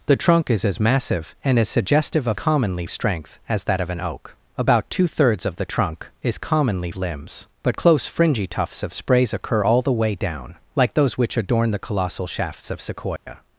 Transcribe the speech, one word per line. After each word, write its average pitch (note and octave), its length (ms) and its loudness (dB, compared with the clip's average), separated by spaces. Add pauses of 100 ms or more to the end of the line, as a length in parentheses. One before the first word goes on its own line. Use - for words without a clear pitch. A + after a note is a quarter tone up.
The C#3+ 80 6
trunk E3+ 340 2
is A2+ 160 0
as G2 140 0
massive G#2+ 640 0
and C3 160 2
as A2 100 2
suggestive C#3+ 580 0
of G#2+ 120 -2
commonly G2+ 540 0
strength - 600 -4
as G#2+ 180 -2
that F#2 140 0
of F2 120 -2
an E2+ 100 -4
oak. E2 340 -8 (220)
About A#2+ 320 2
two F3+ 160 2
thirds A#2+ 400 2
of F2 120 -2
the F#2+ 80 -2
trunk - 440 -2 (140)
is - 160 -2
commonly G2 560 0
limbs, E2 500 -6 (160)
but B2 160 0
close, D#3+ 320 4
fringy C3+ 400 0
tufts - 340 -4
of F2+ 100 -4
sprays B2+ 400 2
occur G#2+ 320 -2
all A#2 180 4
the C3 100 0
way A2 240 0
down, D#2+ 400 -6 (180)
like B2+ 200 2
those C#3+ 220 2
which B2 220 0
adorn A#2 320 2
the G#2 80 -2
colossal F#2 480 -2
shafts - 440 -6
of F#2 120 -4
Sequoia. - 580 -6 (180)